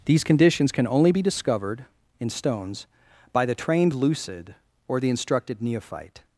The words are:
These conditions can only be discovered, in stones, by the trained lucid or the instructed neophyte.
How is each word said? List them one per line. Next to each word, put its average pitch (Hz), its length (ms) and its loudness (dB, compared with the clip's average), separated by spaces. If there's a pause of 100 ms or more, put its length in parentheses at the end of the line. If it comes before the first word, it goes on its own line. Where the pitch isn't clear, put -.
These 165 180 4
conditions 156 480 4
can 123 160 0
only 147 240 4
be 185 140 0
discovered, 117 640 -4 (360)
in 117 100 -4
stones, 104 560 -6 (460)
by 123 120 0
the 123 100 -2
trained 165 400 2
lucid 101 600 -4 (320)
or 127 140 -2
the 131 100 0
instructed 123 500 -4
neophyte. 98 640 -8 (140)